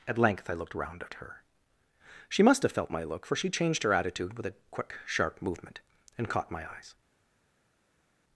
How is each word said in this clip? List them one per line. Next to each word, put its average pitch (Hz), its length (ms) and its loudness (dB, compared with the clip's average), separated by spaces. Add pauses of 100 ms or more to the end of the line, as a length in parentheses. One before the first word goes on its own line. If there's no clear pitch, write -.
At 113 100 -2
length 110 320 4
I 90 60 -2
looked 82 200 -8
round 80 280 -6
at - 120 -14
her. - 280 -18 (840)
She - 140 4
must 240 220 10
have - 80 2
felt 92 180 -2
my 82 140 -4
look, 80 240 -8
for 143 100 -2
she 185 140 -2
changed 165 340 0
her 104 100 4
attitude 92 440 0
with 117 80 -10
a 95 100 -6 (160)
quick - 240 -8 (100)
sharp - 360 -2
movement, 85 400 -6 (360)
and 117 120 -4
caught - 220 -2
my 80 180 -8
eyes. - 260 -18 (1400)